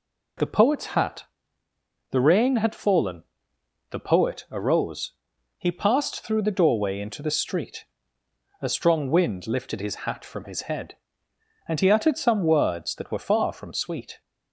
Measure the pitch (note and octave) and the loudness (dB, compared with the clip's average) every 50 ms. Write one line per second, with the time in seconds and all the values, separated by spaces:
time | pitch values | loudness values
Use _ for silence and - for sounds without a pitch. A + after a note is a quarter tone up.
0 | _ _ _ _ _ _ _ - D3 - - - A3+ C#4 D4+ - - - - F3 | _ _ _ _ _ _ _ -4 -4 0 4 4 4 4 4 -2 -6 -2 0 0
1 | A#2+ - - - - _ _ _ _ _ _ _ _ _ _ _ _ _ _ _ | 0 0 -4 -12 -20 _ _ _ _ _ _ _ _ _ _ _ _ _ _ _
2 | _ _ - C3 B2 D3 F3 G#3 A#3+ C4 C4+ A#3 F#3+ A3+ - - - G#3 G3 E3+ | _ _ 0 4 4 4 4 4 2 2 0 0 0 -2 -4 -2 0 2 2 2
3 | A2+ F#2 F2 E2+ _ _ _ _ _ _ _ _ _ _ _ _ _ _ - G2+ | 0 0 -6 -8 _ _ _ _ _ _ _ _ _ _ _ _ _ _ -10 -10
4 | _ - D#3+ F#3 D#3+ F#2 E2 - - _ A2 G2+ G2 B2 D#3 E3+ A#2 E2 D#2 - | _ 2 2 4 4 0 -2 -6 -14 _ -8 -4 0 0 0 0 0 -2 -6 -10
5 | - - _ _ _ _ _ _ _ _ _ _ - F3 E3+ - - G#3 A#3+ D4 | -12 -14 _ _ _ _ _ _ _ _ _ _ -4 -4 -4 0 0 2 2 2
6 | C#4 - - - - - A3 A3 G3 G#3+ F#3+ - F3 D3+ B2 G#2+ G#2 G2 G2 G2+ | 0 -4 -10 -12 -6 -2 -2 0 0 -2 2 2 4 4 4 2 0 -2 -2 -4
7 | G#2 A#2 - - C#3+ D#3 - - - - - F3 A#2+ - - - - _ _ _ | -6 -6 -8 -6 -6 -4 -4 -4 -4 -4 -4 -4 -6 -6 -12 -18 -18 _ _ _
8 | _ _ _ _ _ _ _ _ _ _ _ _ D3 B2 - - - F3 E3 D#3 | _ _ _ _ _ _ _ _ _ _ _ _ -6 -6 -6 2 2 2 4 4
9 | C#3+ B2+ C#3+ F3+ F3+ C3 G2 F2+ - G#2+ A#2 C3 - - - G2+ G2 G#2 - - | 2 2 2 2 2 2 -2 -4 -4 -4 -4 -4 -2 -4 -6 -4 -4 -6 -6 -4
10 | - A#2+ A#2+ - - - - G#2 F#2+ G2+ F#2 - - - D#3 C3 F2 - - _ | -6 -6 -6 -6 -12 -10 -10 -10 -10 -8 -10 -10 -6 -6 -6 -6 -6 -10 -14 _
11 | _ _ _ _ _ _ _ _ _ _ _ _ _ - E3 D#3 F#3+ F#3 G3+ A3+ | _ _ _ _ _ _ _ _ _ _ _ _ _ -6 -2 2 4 4 4 4
12 | - D#4+ C4+ - - A#3+ A3 G#3 F3+ D#3+ D#3+ D3 B2 F#2+ E2+ F2 - - - - | 4 0 0 2 2 2 2 2 4 4 4 4 4 2 0 -2 -6 -10 -8 -8
13 | - - A2 G2+ - - G#3 A3+ E3 G2 - - - F2 - - - - E3+ C#3 | -6 -4 -4 -6 0 0 0 2 2 -2 -4 -8 -12 -8 -8 -8 -6 -6 -6 -8
14 | - - - _ _ _ _ _ _ _ | -8 -12 -20 _ _ _ _ _ _ _